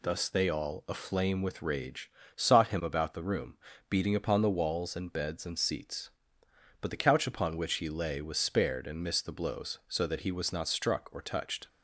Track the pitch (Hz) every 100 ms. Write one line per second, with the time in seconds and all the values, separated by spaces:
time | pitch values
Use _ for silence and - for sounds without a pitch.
0 | - 90 - 95 92 78 76 92 - 98
1 | - 95 95 95 95 - 82 71 65 -
2 | - - - - - 120 110 95 85 80
3 | 80 85 82 82 64 - - - _ 95
4 | 98 104 110 101 107 90 80 85 87 92
5 | 90 80 76 82 87 85 - 69 - -
6 | - _ _ _ _ _ - _ 90 -
7 | 143 147 - - 85 82 80 - 80 78
8 | 82 71 78 76 - 113 82 65 73 80
9 | 85 - - 78 82 57 - - _ -
10 | 82 - 98 90 87 87 82 - - 98
11 | - - - - - - - _